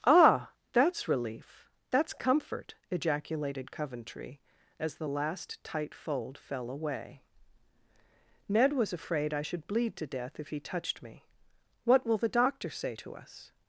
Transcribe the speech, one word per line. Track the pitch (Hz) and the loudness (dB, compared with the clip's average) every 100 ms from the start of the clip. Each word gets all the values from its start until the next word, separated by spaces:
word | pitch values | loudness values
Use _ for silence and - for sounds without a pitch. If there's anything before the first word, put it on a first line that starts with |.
"Ah, | - 339 285 135 131 _ _ | 8 10 10 6 -2 _ _
that's | 233 320 - - | 4 4 2 0
relief, | 131 117 113 - - _ _ _ | 0 0 -6 -14 -20 _ _ _
that's | 254 311 | 0 0
comfort!" | - 262 294 - - - - _ | -2 2 2 2 -8 -8 -20 _
ejaculated | 180 165 147 - 156 143 135 131 | -2 0 -2 -2 -2 -2 -4 -8
Coventry, | - 147 123 113 117 120 139 _ _ _ _ | -6 -6 -6 -10 -10 -10 -12 _ _ _ _
as | 156 | -6
the | - 151 | -4 -4
last | 143 151 180 - - | -2 -2 -4 -10 -12
tight | - 156 151 | -6 -4 -4
fold | - - 139 117 135 | -8 -4 -4 -4 -12
fell | - 135 120 | -8 -6 -6
away. | 143 156 123 104 147 _ - - - _ _ _ _ _ _ _ _ - | -4 -4 -4 -8 -16 _ -20 -20 -20 _ _ _ _ _ _ _ _ -2
"Ned | 208 269 | 2 4
was | 277 214 | 2 -2
afraid | 165 - 160 151 | -4 -2 -2 0
I | 147 | -2
should | 151 170 - | -4 -6 -2
bleed | 214 233 - | -2 -2 -4
to | 151 | -6
death | 127 127 - | -6 -6 -8
if | 151 | -8
he | 147 | -8
touched | - 175 - - | -4 -6 -6 -10
me. | 117 120 _ _ - _ _ _ | -12 -18 _ _ -20 _ _ _
What | - 262 | 2 2
will | 233 220 | 4 0
the | 220 | 2
doctor | 240 254 - 151 | 2 0 0 -10
say | - 131 | -6 -6
to | 113 - | -8 -12
us?" | - 123 - - _ | -14 -16 -20 -20 _